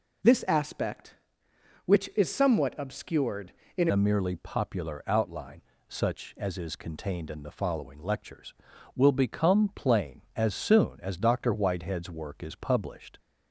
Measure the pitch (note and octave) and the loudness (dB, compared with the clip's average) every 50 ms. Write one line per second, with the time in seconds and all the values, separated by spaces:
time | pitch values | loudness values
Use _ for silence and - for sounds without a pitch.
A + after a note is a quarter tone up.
0 | _ _ _ _ - G#3 C4 - - - E3+ D3+ C#3+ - - - A#2+ G#2 - - | _ _ _ _ 6 6 6 6 2 2 2 2 0 -2 -6 -6 -6 -6 -6 -10
1 | _ - - _ _ _ _ _ _ _ _ _ _ _ _ _ _ - G3 F#3+ | _ -20 -20 _ _ _ _ _ _ _ _ _ _ _ _ _ _ 2 2 2
2 | - - - G#3+ F#3 - - - C#4 C#4 A#3+ F#3 C#3+ B2+ - - C#3+ C3 - - | 2 -2 0 0 0 0 2 2 4 4 6 4 2 0 -2 -6 -10 -8 -10 -14
3 | - - E3+ D3+ C#3 A#2+ G#2 G2+ G2 F2+ _ _ _ _ _ - F3 E3+ G2+ G2+ | -8 -2 0 0 0 0 -2 -6 -10 -12 _ _ _ _ _ 0 2 2 4 4
4 | - G#2 G#2 G2+ F#2 F2+ F#2 - - - - A#2 G#2+ _ - F#2+ D#2+ D#2+ D2+ C#2+ | 4 4 4 2 2 0 -2 -4 -8 -6 -4 -4 -4 _ -4 -6 -4 -4 -8 -8
5 | - G2 G2+ A2 G2+ - D#2+ D#2 D#2+ E2 D2 E2+ _ _ _ _ _ _ - - | -4 0 0 0 0 0 -6 -10 -10 -10 -16 -18 _ _ _ _ _ _ -4 -2
6 | A2+ F#2+ E2+ - - - - - - G2+ E2+ F2+ E2+ D#2+ - _ - F2 D#2+ - | -2 -2 -2 -4 -12 -18 -10 -6 -6 -6 -4 -4 -6 -8 -8 _ -8 -10 -10 -6
7 | - G2+ F#2 F2 D#2+ D2+ D#2 D2+ D2 D2 - - G2 F2+ E2 D#2+ D2 - C#2+ D2+ | -6 -4 -4 -4 -6 -8 -10 -10 -10 -12 -8 -4 -4 -2 -2 -4 -6 -10 -14 -10
8 | D2+ F#2 G#2+ - _ - - - - - - _ _ - - - - - _ B2+ | -4 -4 -4 -4 _ -18 -20 -18 -18 -20 -20 _ _ -20 -20 -20 -20 -14 _ 2
9 | C3 C#3+ C3+ C3 C3+ B2 - - - E3+ G3 G#3+ G#3+ G3 - - - C3 A#2+ G#2+ | 2 4 4 2 -2 -2 -2 0 2 2 4 4 2 0 -2 -2 2 2 2 2
10 | E2 C#2 B1+ - _ _ _ - A2 A2 - - - - G#3 A3 C3 - - - | 2 -4 -10 -18 _ _ _ 0 0 0 0 -4 2 4 6 6 6 2 -4 -8
11 | - F#2+ F#2+ F2 G#2 A2+ B2 - - B2 G#2+ G#2 G#2 F#2 F2+ F2+ E2+ F2+ F#2+ E2+ | -6 -6 -4 2 2 2 2 2 0 -2 0 2 2 0 0 0 -4 -4 -4 -4
12 | E2 - E2 D#2+ D#2 D2 D2 _ - - - _ - - B2+ A2+ F#2+ - - - | -4 -6 -8 -8 -8 -8 -8 _ -10 -12 -10 _ -2 0 0 0 0 -6 -12 -14
13 | - - - - _ _ _ _ _ _ | -18 -20 -20 -20 _ _ _ _ _ _